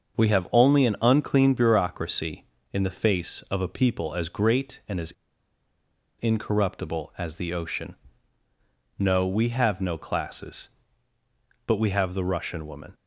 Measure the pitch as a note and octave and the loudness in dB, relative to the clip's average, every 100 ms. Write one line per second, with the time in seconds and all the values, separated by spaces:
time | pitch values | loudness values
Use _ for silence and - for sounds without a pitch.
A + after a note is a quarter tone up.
0 | _ - G#2+ G2+ F2+ A#2 C3+ C#3+ B2+ G2 | _ 2 4 4 4 4 6 6 2 4
1 | A#2 C#3 - C#3 C3+ A#2+ A#2 G#2+ F2+ - | 4 4 4 4 4 4 4 4 0 -4
2 | E2+ - E2 D2+ _ _ _ G2 F#2+ - | -6 -4 -6 -8 _ _ _ -2 -2 0
3 | A2 F#2 E2+ - - G2 F#2 - B2+ A2 | 0 0 -2 -8 -6 -4 -4 0 0 0
4 | D#2+ D#2+ E2+ - G#2+ B2+ C3+ - - F#2 | -4 -4 -6 0 0 0 -4 -16 -8 -6
5 | E2 - _ _ _ _ _ _ _ _ | -6 -10 _ _ _ _ _ _ _ _
6 | _ _ A#2 A2 - G#2 F#2+ - E2 E2 | _ _ -2 -2 0 0 0 -2 -6 -6
7 | D#2 - E2+ D#2 F2 F2 E2 - - - | -6 -8 -8 -6 -4 -4 -4 -8 -8 -14
8 | - _ _ _ _ _ _ _ _ - | -20 _ _ _ _ _ _ _ _ -2
9 | G2 F#2 F#2 G2 A#2+ A#2+ A#2 F2+ F#2 E2 | 2 2 2 0 0 0 0 0 -4 -4
10 | - E2+ D#2 - - - - _ _ _ | -4 -4 -4 -10 -10 -12 -14 _ _ _
11 | _ _ _ _ _ _ - G#2+ G#2+ G2 | _ _ _ _ _ _ -2 0 2 2
12 | F#2 F#2 F#2 F2 - E2 D2+ D2 D2+ - | 0 0 0 -2 -4 -8 -8 -12 -14 -18